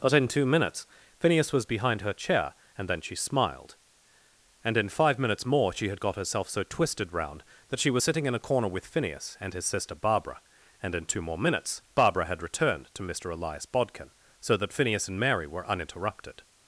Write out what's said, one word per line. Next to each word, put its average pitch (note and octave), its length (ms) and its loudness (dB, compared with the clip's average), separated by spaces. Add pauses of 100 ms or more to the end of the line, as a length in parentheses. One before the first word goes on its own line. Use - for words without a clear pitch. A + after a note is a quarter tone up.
But C3 120 6
in C#3 140 6
two C#3+ 180 2
minutes C3 400 2 (360)
Phineas E3 320 4
was C3 120 2
behind A2+ 360 0
her G2+ 120 -2
chair, F#2 420 2 (220)
and F#2 120 -6
then F2 100 2
she - 160 -8
smiled; D2+ 640 -2 (840)
and A2+ 120 0
in G#2 140 2
five D3 300 2
minutes A#2 260 0
more B2 280 2
she G#2+ 160 -2
had G2 100 -4
got G2+ 160 0
herself G2 340 -4
so G2+ 140 -2
twisted G#2 500 -2
round D#2+ 300 -4 (240)
that C3+ 120 -4
she C#3+ 120 2
was B2 120 4
sitting D#3 240 0
in C3 80 0
a A#2 60 -2
corner B2 300 0
with F2+ 180 -4
Phineas F2 540 -4
and F#2+ 120 -6
his F2+ 120 -6
sister F2+ 320 -4
Barbara; G#2 440 0 (400)
and F2+ 140 -4
in E2 100 -4
two - 160 -4
more E2 180 -6
minutes B2+ 440 -2 (140)
Barbara F#2 300 4
had E2 160 -4
returned F2 520 -2
to G#2 80 -10
Mister F2+ 260 -6
Elias D#2+ 380 -6
Bodkin, - 440 -2 (280)
so A#2 180 2
that F#2+ 160 -4
Phineas A2 360 0
and F#2+ 100 -4
Mary G#2+ 300 0
were F2 180 -8
uninterrupted. F#2 760 -6 (240)